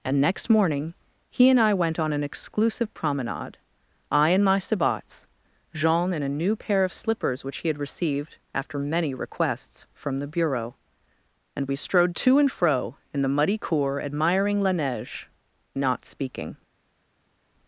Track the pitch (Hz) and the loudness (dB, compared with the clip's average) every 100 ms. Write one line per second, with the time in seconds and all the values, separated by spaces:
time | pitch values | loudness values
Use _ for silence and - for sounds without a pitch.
0 | 143 139 147 - - 214 185 143 160 - | 0 2 2 0 2 4 4 0 -6 -10
1 | _ _ _ - 254 254 220 196 165 160 | _ _ _ 4 6 6 4 2 0 0
2 | 156 147 147 - - - 226 - 220 - | 0 0 -4 -8 -6 0 0 0 -6 -2
3 | 156 143 117 78 127 - _ _ _ _ | -2 0 -2 -6 -8 -12 _ _ _ _
4 | _ 147 156 190 202 196 - 196 139 110 | _ 2 4 4 4 2 0 0 2 0
5 | - - - _ _ _ _ 156 156 165 | -8 -20 -20 _ _ _ _ -2 2 2
6 | 185 165 139 143 180 220 - 196 185 - | 0 -2 -2 -2 -2 -2 0 0 0 -2
7 | - 226 147 123 135 - 165 147 143 - | -4 -2 -2 -2 -6 -4 -4 -2 -6 -4
8 | 165 139 147 - _ - - 143 143 165 | -2 -2 -6 -16 _ -6 -4 -6 -2 -2
9 | 160 127 110 - 156 120 - - - _ | -2 -4 -8 -2 -2 -2 -8 -20 -20 _
10 | 143 135 147 170 165 127 117 - _ _ | -4 -4 -4 -2 0 0 -4 -10 _ _
11 | _ _ _ _ _ - 135 139 - 185 | _ _ _ _ _ -6 -4 -2 2 2
12 | 175 175 247 269 285 - 170 131 107 - | 2 2 2 4 2 2 0 2 -2 -10
13 | _ 143 135 143 160 214 - 156 139 139 | _ -2 0 2 0 0 -2 0 0 -2
14 | 147 147 160 190 202 202 196 180 143 120 | -4 -2 0 2 0 0 0 0 -2 -4
15 | 127 - - _ _ _ _ 139 139 123 | -8 -12 -16 _ _ _ _ -2 -2 -2
16 | - - 131 - 80 - _ _ _ _ | -6 -8 -8 -6 -10 -12 _ _ _ _
17 | _ _ _ _ _ _ | _ _ _ _ _ _